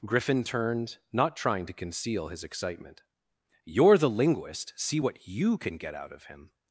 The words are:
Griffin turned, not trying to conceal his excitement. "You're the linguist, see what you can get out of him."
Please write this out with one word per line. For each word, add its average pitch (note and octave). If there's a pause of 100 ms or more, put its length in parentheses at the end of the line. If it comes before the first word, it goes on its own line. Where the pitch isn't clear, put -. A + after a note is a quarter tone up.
Griffin B2
turned, A#2 (140)
not C3+
trying G2
to -
conceal F2
his D#2+
excitement. E2 (640)
"You're D3+
the D3+
linguist, C3
see -
what C#3
you E3
can E2+
get D2+
out C#2+
of C#2
him." C#2+ (200)